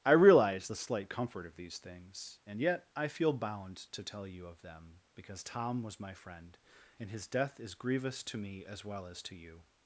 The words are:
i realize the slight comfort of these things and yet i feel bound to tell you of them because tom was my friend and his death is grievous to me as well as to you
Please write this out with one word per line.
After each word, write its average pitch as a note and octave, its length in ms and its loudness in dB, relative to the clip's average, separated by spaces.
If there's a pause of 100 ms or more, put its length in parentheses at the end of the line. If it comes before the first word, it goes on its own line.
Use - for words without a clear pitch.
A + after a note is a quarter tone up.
i C3+ 100 8
realize C3+ 560 10
the G#2+ 100 -6
slight G2+ 320 -4
comfort A#2 360 -4
of E2 120 -14
these F2 200 -12
things F2+ 680 -16
and G#2 140 -8
yet E3+ 340 0
i D3+ 140 -2
feel D#3+ 240 2
bound G#2 420 -6 (160)
to - 100 -12
tell G2+ 240 -10
you F2+ 220 -12
of E2+ 140 -18
them E2 400 -18 (120)
because F#2+ 300 -14
tom A#2+ 400 -4
was G#2+ 160 -12
my F#2+ 140 -10
friend F2 440 -18 (420)
and A2 100 -10
his G#2 160 -10
death C3+ 340 -4
is A2+ 140 -12
grievous B2+ 520 -4
to - 120 -10
me G2 260 -10
as F#2+ 220 -12
well G2+ 220 -10
as F2 160 -14
to - 120 -14
you E2 280 -18 (240)